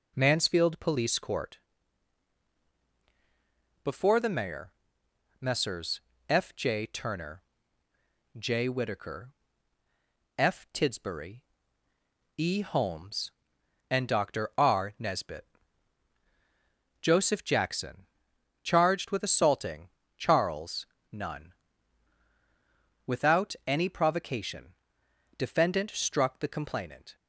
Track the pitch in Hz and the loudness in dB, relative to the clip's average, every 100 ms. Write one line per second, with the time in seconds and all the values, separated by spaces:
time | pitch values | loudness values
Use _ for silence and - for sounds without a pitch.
0 | _ - 135 160 - 175 170 160 - 143 | _ 2 4 4 4 4 4 2 -2 0
1 | 117 - - 95 - - _ _ _ _ | 0 -2 -2 -4 -4 -14 _ _ _ _
2 | _ _ _ _ _ _ _ _ _ _ | _ _ _ _ _ _ _ _ _ _
3 | _ _ _ _ _ _ _ _ - - | _ _ _ _ _ _ _ _ -8 0
4 | 190 226 226 156 95 73 95 _ _ _ | 4 4 2 -2 -4 -8 -12 _ _ _
5 | _ _ _ _ 131 120 110 87 82 - | _ _ _ _ -4 -2 -4 -6 -8 -10
6 | _ _ - 160 - - 131 107 110 - | _ _ 0 0 0 -4 -2 -2 -6 -8
7 | 120 95 78 82 _ _ _ _ _ _ | -8 -8 -10 -14 _ _ _ _ _ _
8 | _ _ _ 117 110 117 127 127 107 98 | _ _ _ -10 -2 -2 -2 -2 -4 -6
9 | 90 76 123 _ _ _ _ _ _ _ | -10 -12 -16 _ _ _ _ _ _ _
10 | _ _ _ - 147 - - - 147 - | _ _ _ 2 2 2 -14 0 0 0
11 | 101 82 82 120 _ _ _ _ _ _ | -8 -6 -10 -14 _ _ _ _ _ _
12 | _ _ _ - 165 196 190 151 101 80 | _ _ _ -2 0 0 0 0 0 -4
13 | 92 - - _ _ _ _ _ _ 131 | -10 -10 -10 _ _ _ _ _ _ -2
14 | 127 110 101 110 107 - 143 101 101 - | 0 0 0 -4 -4 4 4 4 -2 -6
15 | 107 95 - 78 _ _ _ _ _ _ | -6 -6 -8 -14 _ _ _ _ _ _
16 | _ _ _ _ _ _ _ _ _ _ | _ _ _ _ _ _ _ _ _ _
17 | - 170 - 208 - 123 92 - 71 - | 2 4 4 -2 0 0 0 -4 -10 -14
18 | _ _ _ _ _ _ - 170 175 190 | _ _ _ _ _ _ 2 4 4 2
19 | - 196 202 - 160 135 98 76 87 _ | -2 -4 -2 2 4 4 -2 -8 -14 _
20 | _ _ - 151 98 76 82 - - _ | _ _ 4 4 4 -4 -8 -12 -14 _
21 | _ 107 92 73 80 _ _ _ _ _ | _ -8 -8 -8 -14 _ _ _ _ _
22 | _ _ _ _ _ _ _ _ _ _ | _ _ _ _ _ _ _ _ _ _
23 | - 123 147 170 208 - - 143 180 - | -6 0 4 4 0 -8 -2 0 -2 2
24 | 160 160 - 123 - 71 62 _ _ _ | 0 0 -4 -6 -6 -12 -16 _ _ _
25 | _ _ _ - 127 - 175 190 214 - | _ _ _ -6 -2 2 2 2 -2 -4
26 | - - 131 _ 151 - 147 120 87 65 | -2 2 0 _ -6 -4 -6 -6 -8 -14
27 | - - | -20 -20